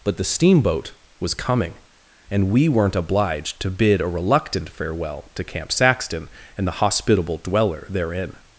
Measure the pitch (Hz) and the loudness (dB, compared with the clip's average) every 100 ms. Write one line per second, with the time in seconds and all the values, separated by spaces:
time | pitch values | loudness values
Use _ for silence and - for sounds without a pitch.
0 | 104 95 92 - 170 180 95 78 - - | -4 -2 -4 2 6 6 4 0 -6 -18
1 | _ _ - - - 127 82 - - _ | _ _ -6 -4 0 0 0 -6 -20 _
2 | _ _ - 101 95 117 160 117 101 92 | _ _ -4 0 2 4 4 4 2 0
3 | 82 98 98 78 76 - 95 92 110 98 | 0 0 0 -4 -8 -6 -6 2 4 4
4 | 85 87 90 147 - 95 80 - 80 82 | 2 -2 2 0 0 -6 -6 -8 -6 -4
5 | 80 71 - - 90 85 78 - 127 127 | -6 -8 -12 -10 -8 -8 -6 2 2 2
6 | - 82 76 - - - 92 - 104 - | -4 -8 -8 -18 -16 -4 -4 0 0 0
7 | - 101 82 80 - 101 107 76 - 95 | 2 2 2 -6 -2 0 0 -2 -6 -4
8 | 82 87 92 - _ | -4 -4 -8 -12 _